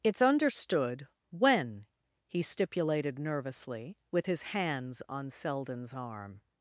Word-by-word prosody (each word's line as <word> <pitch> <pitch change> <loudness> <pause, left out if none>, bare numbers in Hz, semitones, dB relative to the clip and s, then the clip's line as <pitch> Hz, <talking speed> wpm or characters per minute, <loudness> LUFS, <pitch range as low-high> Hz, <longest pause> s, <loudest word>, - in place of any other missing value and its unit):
"It's 220 +1 +3
understood, 250 - +4 0.2
when?" 170 - +4 0.4
he 175 - -1
stipulated 155 -7 0
nervously, 140 - -5
with 175 +1 +1
his 180 -4 -1
hands 140 - -2
on 135 0 -6
Selden's 130 -4 -5
arm. 105 -6 -10
140 Hz, 110 wpm, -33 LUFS, 125-175 Hz, 0.4 s, understood